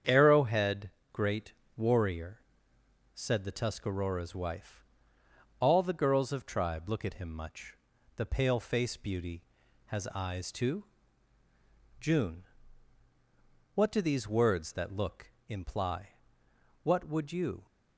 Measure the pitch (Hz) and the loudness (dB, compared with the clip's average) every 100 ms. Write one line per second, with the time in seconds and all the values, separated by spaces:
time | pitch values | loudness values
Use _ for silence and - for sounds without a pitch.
0 | - 131 147 147 123 110 101 101 101 _ | 4 8 10 8 6 2 2 0 -8 _
1 | _ - 104 107 - _ _ - 113 120 | _ 0 0 0 -6 _ _ -2 2 4
2 | 101 82 82 107 _ _ _ _ _ _ | 2 -2 -8 -14 _ _ _ _ _ _
3 | _ - - 110 98 - 113 - 104 98 | _ -14 -2 -2 -2 -4 -4 -4 -4 -2
4 | 98 90 87 95 87 87 - - _ _ | -2 -2 -4 -6 -6 -6 -12 -20 _ _
5 | _ _ _ - _ _ 131 175 180 170 | _ _ _ -20 _ _ 4 4 2 0
6 | 139 135 131 139 - 107 85 80 82 110 | 4 4 2 -4 -4 -2 0 -2 -4 -4
7 | 101 - 87 80 78 - - - _ _ | -4 -6 -10 -8 -10 -12 -18 -20 _ _
8 | _ - 110 - 131 120 - 120 120 - | _ -8 -4 0 2 0 0 -2 -2 -4
9 | 104 90 87 85 _ _ _ _ _ 107 | -4 -4 -4 -10 _ _ _ _ _ -6
10 | 95 98 92 90 90 - 123 190 - _ | -6 -6 -4 -6 -8 -4 -2 -2 -10 _
11 | _ _ _ _ _ _ _ _ _ - | _ _ _ _ _ _ _ _ _ -8
12 | 151 160 95 82 - - - - - _ | 0 0 0 -6 -18 -20 -20 -20 -20 _
13 | _ _ _ _ _ _ _ - 208 220 | _ _ _ _ _ _ _ 0 2 2
14 | 165 139 104 110 117 90 80 - 85 98 | 0 -2 0 2 4 2 -2 -6 -6 -2
15 | 92 - - _ - 104 87 107 92 87 | -4 -6 -20 _ -10 -8 -6 -4 -2 -4
16 | 98 _ _ _ _ _ _ _ 147 180 | -10 _ _ _ _ _ _ _ 0 0
17 | 151 156 147 175 156 87 - _ _ | 0 -6 -4 -4 -4 -6 -14 _ _